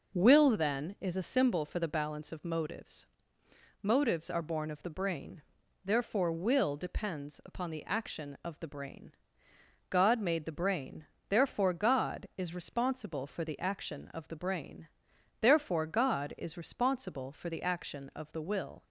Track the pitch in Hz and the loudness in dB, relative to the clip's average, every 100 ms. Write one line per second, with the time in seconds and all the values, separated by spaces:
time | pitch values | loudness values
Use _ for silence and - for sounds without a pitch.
0 | _ 180 202 302 294 180 151 139 156 - | _ 4 8 10 8 6 2 0 -4 -4
1 | 190 180 175 254 262 185 147 175 156 156 | -2 -2 0 4 4 2 -2 -2 0 0
2 | 151 151 151 156 170 165 151 - - - | -2 -4 -8 -8 -2 -2 -2 -8 -12 -14
3 | - _ _ _ _ - - _ 196 254 | -14 _ _ _ _ -20 -20 _ 2 4
4 | 277 165 - 170 160 160 151 151 170 151 | 4 0 0 -4 -2 -2 -2 -4 -6 -4
5 | 190 156 160 160 _ _ _ _ 190 226 | -2 -4 -8 -14 _ _ _ _ 0 0
6 | - 214 175 165 196 277 170 147 175 - | 0 0 0 0 2 2 2 -2 -4 -2
7 | 208 151 143 - - - 170 156 - 214 | -2 -4 -8 -12 -12 -6 -6 -6 -4 -4
8 | - - 143 139 170 156 147 147 139 - | -4 -8 -8 -8 -10 -8 -10 -8 -10 -10
9 | - _ _ _ _ - - _ _ 180 | -18 _ _ _ _ -20 -20 _ _ 4
10 | 196 240 190 165 156 147 185 180 131 - | 4 4 2 0 -2 -2 0 0 -4 -12
11 | - _ _ 208 269 - 190 175 220 262 | -16 _ _ 2 4 2 0 2 2 4
12 | 143 - - - 175 175 - - 254 254 | 2 -4 -8 -6 -6 -4 -4 0 0 -2
13 | 190 143 143 - 160 - - 202 - 143 | -4 -4 -4 -4 -4 -2 -4 -4 -6 -8
14 | 143 165 151 151 180 185 - - 160 _ | -8 -10 -8 -6 -4 -4 -6 -14 -16 _
15 | _ _ _ _ 226 302 - 165 160 214 | _ _ _ _ 6 6 4 -2 0 0
16 | 262 151 143 - 165 175 - - 247 262 | 2 0 -4 -6 -8 -8 -10 0 2 2
17 | - 151 131 - 170 160 180 175 - 143 | -4 -6 -8 -8 -6 -4 -2 -4 -6 -10
18 | 139 - 151 160 160 208 139 143 _ | -10 -10 -8 -8 -4 -4 -4 -12 _